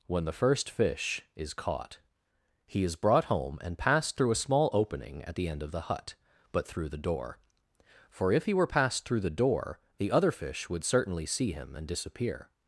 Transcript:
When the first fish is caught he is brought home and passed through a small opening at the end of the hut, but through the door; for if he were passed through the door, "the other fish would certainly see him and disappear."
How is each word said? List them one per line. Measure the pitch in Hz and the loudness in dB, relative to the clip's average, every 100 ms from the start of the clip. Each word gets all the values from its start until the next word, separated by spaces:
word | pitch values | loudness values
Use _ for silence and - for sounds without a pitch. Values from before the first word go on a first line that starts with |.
| - | 0
When | 87 | 0
the | 82 | 0
first | - 127 139 - | 2 2 2 0
fish | - 95 - - - - | 2 2 2 -4 -6 -10
is | - 78 | -10 -8
caught | - - 69 60 - _ _ _ _ _ _ _ | -4 -4 -4 -8 -16 _ _ _ _ _ _ _
he | 101 | -2
is | 92 | 0
brought | 82 104 139 | 2 4 4
home | - 92 67 73 | 4 -2 -2 -6
and | 90 87 | -8 -2
passed | 131 151 - | 2 2 0
through | - 127 | 0 2
a | |
small | 110 - 139 156 | 2 2 2 4
opening | 104 107 69 - 73 | 2 2 -2 -8 -12
at | - | -8
the | 87 87 | -4 -2
end | 76 | -2
of | 76 | -6
the | 82 - | -6 -4
hut, | 92 - - _ _ _ | -6 -6 -18 _ _ _
but | - - | -2 -2
through | - 76 | -4 -4
the | 76 | -2
door; | 87 76 60 - _ _ _ _ _ - _ | -2 -2 -4 -12 _ _ _ _ _ -20 _
for | - 92 | 0 4
if | 127 | 4
he | 214 | 4
were | 190 170 | 2 4
passed | 151 131 - | 4 2 0
through | - 117 | -2 0
the | 92 | 0
door, | 80 131 107 - - _ _ | 2 2 2 -2 -10 _ _
"the | 101 | 2
other | 127 180 | 4 2
fish | - 69 - - | 0 -8 -8 -6
would | 85 | -4
certainly | - 127 - 85 | 2 2 2 -4
see | 78 - 123 | -4 -2 -2
him | 71 65 | -2 -8
and | 71 80 | -10 -6
disappear." | 87 - - 120 69 - _ | -6 -6 -4 -4 -4 -12 _